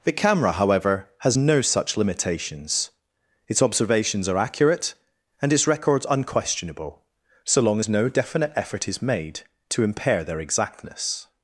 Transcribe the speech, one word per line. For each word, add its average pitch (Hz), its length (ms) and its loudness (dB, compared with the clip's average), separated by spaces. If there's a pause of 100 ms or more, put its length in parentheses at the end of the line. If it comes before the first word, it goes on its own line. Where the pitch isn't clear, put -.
The 165 80 0
camera, 156 420 2
however, 98 560 2 (100)
has 123 180 2
no 139 260 4
such - 360 -2
limitations; 85 920 -4 (580)
its 113 140 2
observations 107 640 2
are 92 100 0
accurate 147 560 0 (480)
and 143 100 2
its 147 140 2
records 147 420 2
unquestionable, 87 920 -4 (420)
so - 180 2
long 107 180 4
as 107 100 -2
no 110 220 2
definite 147 460 -2
effort - 340 -4
is 95 120 -6
made 92 400 -4 (280)
to - 140 0
impair 104 400 0
their 80 160 -6
exactness. - 880 -6 (160)